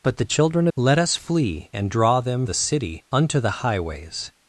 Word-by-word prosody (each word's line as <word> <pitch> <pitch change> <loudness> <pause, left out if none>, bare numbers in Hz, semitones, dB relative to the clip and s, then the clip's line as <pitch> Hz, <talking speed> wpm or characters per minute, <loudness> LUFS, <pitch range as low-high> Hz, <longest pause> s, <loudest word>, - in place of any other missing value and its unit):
But 130 - 0
the - - -1
children 165 +3 +2
Let 135 +4 +4
us 170 0 +3
flee, 145 - -3
and 100 0 -4
draw 115 +4 +3
them 125 0 -2
the - - -4
city 85 - -1
unto 145 +2 +2
the 115 -2 -3
highways. 85 - -5
125 Hz, 185 wpm, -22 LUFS, 100-150 Hz, -, Let